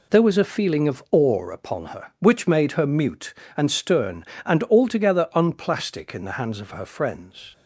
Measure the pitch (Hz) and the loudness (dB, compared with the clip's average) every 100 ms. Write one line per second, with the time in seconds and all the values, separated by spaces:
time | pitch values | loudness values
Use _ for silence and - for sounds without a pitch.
0 | _ 208 226 190 196 - 196 151 147 127 | _ 4 6 2 0 0 0 2 0 -2
1 | - 160 143 101 90 87 - 90 82 95 | 2 4 4 2 -4 -14 -8 -8 -8 -14
2 | - _ 190 233 - 156 147 - 143 147 | -16 _ 2 2 2 2 2 0 0 0
3 | 135 - - - - - 143 - - 165 | -2 -4 -16 -18 -12 -2 -2 -2 0 0
4 | 101 85 - - - 165 - 226 254 220 | 0 -8 -14 -12 -2 -2 4 4 4 0
5 | 202 180 165 165 170 160 - 156 - - | 0 0 0 0 0 -2 -6 -4 -6 -10
6 | - 98 95 110 113 104 104 - 95 - | -12 -12 -10 -6 -6 -8 -10 -12 -14 -6
7 | 139 87 92 - - _ | -6 -6 -16 -20 -20 _